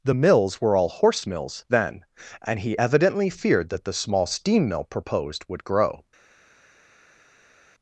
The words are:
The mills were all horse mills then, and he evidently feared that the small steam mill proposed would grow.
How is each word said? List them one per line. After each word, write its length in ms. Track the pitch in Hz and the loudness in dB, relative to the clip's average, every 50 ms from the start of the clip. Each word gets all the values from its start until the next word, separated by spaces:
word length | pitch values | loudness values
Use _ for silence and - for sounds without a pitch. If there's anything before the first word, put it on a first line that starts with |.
| _ | _
The 120 | 131 131 | 0 2
mills 480 | 127 143 190 185 117 98 98 - - | 4 4 6 6 6 4 0 -2 -2
were 140 | 120 110 101 | 0 2 4
all 140 | 95 90 85 | 4 2 0
horse 380 | - - - 220 226 - - | 0 2 2 2 2 0 -8
mills 380 | 107 92 82 69 - - - - _ | -6 -8 -6 -8 -10 -12 -16 -4 _
then, 340 | 120 117 101 73 57 92 - _ _ - - - - - | 0 0 0 0 -6 -12 -20 _ _ -20 -20 -20 -20 -12
and 180 | - - 113 104 | -6 -6 -4 -4
he 180 | 90 113 107 - | -4 -4 0 0
evidently 520 | 120 120 139 147 165 190 - 202 202 190 | 0 2 4 4 4 2 2 0 -2 -4
feared 400 | - - - 220 139 92 82 - | -4 -4 0 0 2 2 0 -4
that 140 | 98 92 _ | -8 -8 _
the 80 | 98 | -8
small 340 | - - - 113 101 95 90 | -8 -6 -4 -2 0 0 0
steam 420 | - - - _ 190 220 226 156 107 | -2 -4 -4 _ 2 2 2 2 0
mill 160 | 87 76 - | -2 -4 -6
proposed 600 | _ - 110 - - - 92 71 73 76 - - - | _ -10 -10 -6 -4 -4 -4 -4 -6 -10 -12 -12 -10
would 160 | 90 - _ | -12 -12 _
grow. 420 | - 98 104 104 - - - _ _ _ _ _ _ _ _ _ _ _ _ _ _ _ _ _ _ _ _ _ _ _ _ _ _ _ _ _ _ _ _ _ _ _ _ | -2 0 2 2 0 -2 -8 _ _ _ _ _ _ _ _ _ _ _ _ _ _ _ _ _ _ _ _ _ _ _ _ _ _ _ _ _ _ _ _ _ _ _ _